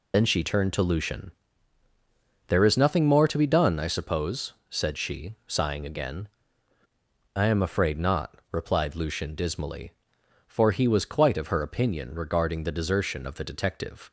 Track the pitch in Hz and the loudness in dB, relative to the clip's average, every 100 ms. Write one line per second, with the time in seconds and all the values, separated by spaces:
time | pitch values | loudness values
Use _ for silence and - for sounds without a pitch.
0 | _ 104 110 92 78 101 95 - 90 82 | _ 2 4 2 2 0 2 2 2 0
1 | - - 90 _ _ _ _ _ _ _ | -2 -8 -10 _ _ _ _ _ _ _
2 | _ _ _ _ _ 90 104 123 143 180 | _ _ _ _ _ 4 6 6 2 4
3 | 151 147 156 147 147 156 143 78 80 - | 4 6 4 2 2 4 4 0 -2 -4
4 | - 82 76 131 - _ _ - 78 78 | -2 -2 -2 -4 -10 _ _ -4 -4 -4
5 | - 87 87 - _ - 76 73 71 78 | -8 -8 -10 -14 _ -2 -2 -4 -8 -8
6 | 65 80 101 _ _ _ _ _ _ _ | -8 -8 -12 _ _ _ _ _ _ _
7 | _ _ _ - 107 104 92 - 82 76 | _ _ _ 0 2 2 2 2 0 2
8 | 90 90 - _ _ 85 - 87 76 78 | 0 0 -2 _ _ -8 0 0 0 -4
9 | 78 - 76 78 87 - 73 69 65 _ | -6 -4 -8 -4 -4 -4 -8 -8 -14 _
10 | _ _ _ _ _ - 110 98 123 107 | _ _ _ _ _ 2 2 4 2 2
11 | - - 151 80 76 80 73 - 123 80 | 0 4 4 4 -2 -2 -2 -2 -2 -2
12 | 62 82 78 85 82 80 80 80 82 98 | -6 -8 -2 0 0 -2 -4 -4 0 0
13 | 95 69 65 - - - 98 - - - | 0 -6 -10 -8 -10 -4 -4 -4 -12 -12
14 | - | -20